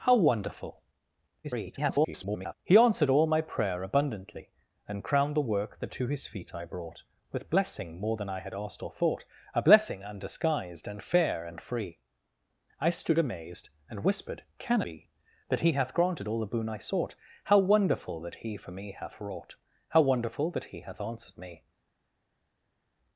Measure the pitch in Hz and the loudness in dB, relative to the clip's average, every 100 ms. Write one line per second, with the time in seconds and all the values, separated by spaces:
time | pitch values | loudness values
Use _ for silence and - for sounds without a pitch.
0 | - 247 156 113 98 - 82 - _ _ | 6 6 6 4 -2 -6 -10 -10 _ _
1 | _ _ _ _ 143 120 98 - 139 143 | _ _ _ _ -4 -4 -4 -2 0 2
2 | 156 78 95 98 90 - - 196 240 - | 0 0 -4 -4 -6 -10 4 6 6 4
3 | 135 135 160 156 156 - 101 90 92 139 | 4 4 4 0 0 -2 0 0 0 0
4 | 147 101 95 - - _ _ _ - 101 | 0 -4 -8 -14 -14 _ _ _ -8 -6
5 | - 143 147 151 131 104 104 - 117 - | 0 0 2 0 0 0 -2 -6 -10 -4
6 | 123 110 - 98 85 85 85 90 85 - | -2 -2 -4 -8 -8 -10 -6 -6 -8 -12
7 | _ _ _ 131 - 175 190 - 87 85 | _ _ _ -8 0 0 0 -6 -8 -4
8 | 107 107 101 95 95 95 104 - 92 - | -2 -2 -4 -6 -6 -6 -8 -8 -10 -2
9 | 170 117 - - - 120 131 208 - 98 | 0 0 -8 -20 -4 0 8 6 6 -6
10 | 98 104 98 - 160 143 92 85 - 104 | -8 -8 -6 -2 0 -2 -4 -8 -8 -8
11 | - 175 147 87 85 90 - 120 95 - | 0 2 2 -2 -6 -10 -6 -4 -6 -10
12 | _ _ _ _ _ _ _ _ 160 - | _ _ _ _ _ _ _ _ -2 0
13 | - 160 143 87 82 87 - _ _ 104 | 2 2 2 -4 -8 -10 -12 _ _ -2
14 | 101 - - 82 _ _ - 233 107 80 | 0 0 -4 -10 _ _ -2 0 0 -8
15 | _ _ _ _ _ 131 165 139 127 - | _ _ _ _ _ 2 2 2 0 2
16 | 180 165 104 113 107 117 110 110 - 190 | 0 0 -2 -2 0 -2 -2 -4 -2 -2
17 | 127 - - - - 208 190 208 196 123 | -2 -8 -20 -18 4 4 6 4 4 0
18 | - 82 85 - 113 104 - 92 101 - | -2 -6 -6 -8 -8 -8 -8 -10 -10 -10
19 | 82 - 104 90 - - _ _ _ 165 | -12 -8 -8 -8 -10 -20 _ _ _ 4
20 | 139 123 113 - 160 147 - 87 - 92 | 4 2 0 -2 -2 -2 -6 -12 -10 -6
21 | 104 117 - - 90 87 _ _ _ _ | -6 -6 -12 -12 -14 -14 _ _ _ _
22 | _ _ _ _ _ _ _ _ _ _ | _ _ _ _ _ _ _ _ _ _
23 | _ | _